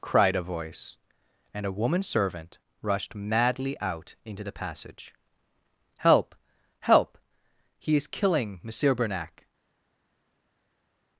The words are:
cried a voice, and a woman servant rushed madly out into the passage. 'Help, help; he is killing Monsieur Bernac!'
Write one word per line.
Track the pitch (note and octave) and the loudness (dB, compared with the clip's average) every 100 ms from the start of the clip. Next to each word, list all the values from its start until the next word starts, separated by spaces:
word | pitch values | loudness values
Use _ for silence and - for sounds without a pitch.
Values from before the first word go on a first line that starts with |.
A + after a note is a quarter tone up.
cried | - A#2+ G2 | 2 4 4
a | F#2 | 0
voice, | F2 E2+ D#2+ - - - _ _ _ _ _ | -4 -6 -8 -12 -16 -20 _ _ _ _ _
and | G#2 | -8
a | G2+ | -6
woman | F#2+ A#2 F3 | -2 0 0
servant | G3 A2+ F#2+ E2+ E2 - _ _ | 0 0 0 -4 -14 -20 _ _
rushed | G#2 G2+ - | -4 -4 -4
madly | G#2 G2+ A2 B2 B2 C3+ - | -8 -2 2 2 0 -6 -4
out | G2 E2 - - | -6 -6 -10 -18
into | A2+ G2 | -12 -10
the | G2+ | -10
passage. | - F2+ E2 - - - _ _ _ _ _ _ _ _ _ | -8 -8 -8 -12 -14 -20 _ _ _ _ _ _ _ _ _
'Help, | E3+ C3 - - _ _ _ _ | 6 6 4 -16 _ _ _ _
help; | - F#3+ F2+ _ _ _ _ _ _ _ | 4 6 4 _ _ _ _ _ _ _
he | - | 0
is | D3+ - | 0 0
killing | - G3 D#3+ A2 F#2 | -2 2 2 -2 -8
Monsieur | A2 - C#3+ | -4 2 2
Bernac!' | B2 A2+ F#2 D#2+ _ _ _ _ _ _ _ _ _ _ _ _ _ _ _ _ _ _ | 2 0 -2 -6 _ _ _ _ _ _ _ _ _ _ _ _ _ _ _ _ _ _